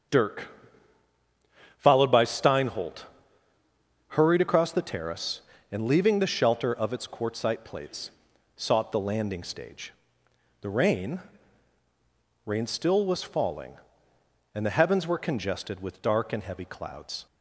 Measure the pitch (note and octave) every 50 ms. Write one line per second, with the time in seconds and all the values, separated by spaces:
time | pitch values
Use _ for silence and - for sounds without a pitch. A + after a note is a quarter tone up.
0 | _ _ - C3+ A2 G2+ - - - - - - - - _ _ _ _ _ _
1 | _ _ _ _ _ _ _ _ _ _ _ _ - - _ _ - C#3+ C#3 C3+
2 | C#3 C3 B2 A#2 A#2 A#2 - - - C#3+ C3+ C3+ C3+ A#2+ G#2 G#2+ F2 D#2 - -
3 | - - - _ _ _ _ _ _ _ _ _ _ _ _ _ _ _ _ _
4 | _ _ - - D#3 D#3+ F3 E3+ F3+ F3 - E3 E3 E3 - F3+ E3+ - - F2+
5 | E2 E2 E2+ - - - - - _ _ - - _ _ G2+ G#2 A2 A#2 C#3 F3
6 | F3+ A3 G#3 G3+ G3 F3+ - - C3 A#2 A#2 - - B2 A#2 - A2 G#2 B2 -
7 | - - - - A#2 A2+ - - - A2+ A2+ - - - - E2 D2 D2 - -
8 | - - _ _ _ _ _ _ _ _ _ - - - A#2+ A2 A2 - - A2
9 | G2 G2+ G#2 A2 G#2+ G2+ F#2+ E2+ E2 - - C#2+ C2 - - - - - _ _
10 | _ _ _ _ _ _ _ _ _ _ _ _ - G2+ G2 A#2 D3 G#3 D3 F#2
11 | F2+ G#2+ E3 F3+ - - - - _ _ _ _ _ _ _ _ _ _ _ _
12 | _ _ _ _ _ _ _ _ _ G#2+ G#2 A2 A#2 A2+ - - - E3 F#3 G#3
13 | G3+ F#3 F3+ F3 - - - D3+ B2 F2+ D2 D2+ C2+ C2 C#2 - - _ _ _
14 | _ _ _ _ _ _ _ _ _ _ _ G#2+ G#2+ G#2 G2 D3 E3 E3+ G3 F#3+
15 | D#3+ E3 E3+ E3 - - D3 G#2+ F2+ G2 F2+ - - - G2+ F#2 F#2+ F#2+ - -
16 | - A#2+ G#2+ A2 A2+ - - G#2+ F#2+ G2 F2+ F2 F#2 - - - E2 D#2 C#2 D2
17 | D2+ - - - - _ _ _